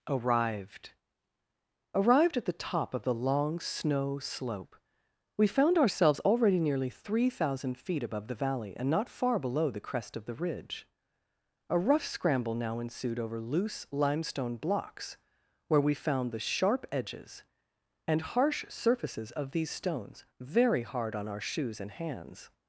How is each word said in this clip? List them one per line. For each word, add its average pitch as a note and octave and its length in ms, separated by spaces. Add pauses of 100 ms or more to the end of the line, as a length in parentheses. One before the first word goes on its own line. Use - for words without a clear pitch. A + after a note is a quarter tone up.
Arrived A#2 800 (1000)
arrived B3+ 440
at A#3 80
the F3 80
top - 400
of A#2+ 100
the B2+ 100
long C#3+ 460
snow C#3 580
slope, A#2 580 (640)
we G#3+ 80
found D4+ 320
ourselves F#3 440
already G#3 380
nearly C#3 300
three A#3 400
thousand C#3 480
feet E3 240
above G#2+ 260
the A#2+ 140
valley C3 360
and C3 120
not F3+ 200
far B3 280
below C3+ 320
the G#2 140
crest - 340
of G#2+ 80
the A#2+ 80
ridge. C3 540 (840)
A F3+ 80
rough B3 260
scramble B2 520
now A#2 240
ensued A#2+ 400
over A2+ 200
loose D3+ 520
limestone C#3+ 640
blocks, - 600 (500)
where D3 140
we D3 120
found C3 380
the A2+ 80
sharp - 540
edges, - 500 (640)
and D#3+ 140
harsh C4+ 480
surfaces C3+ 600
of C#3 200
these D#3+ 180
stones, - 540 (160)
very D#3+ 440
hard A2+ 300
on G#2 140
our G#2 140
shoes B2 360
and G2+ 140
hands. - 580 (180)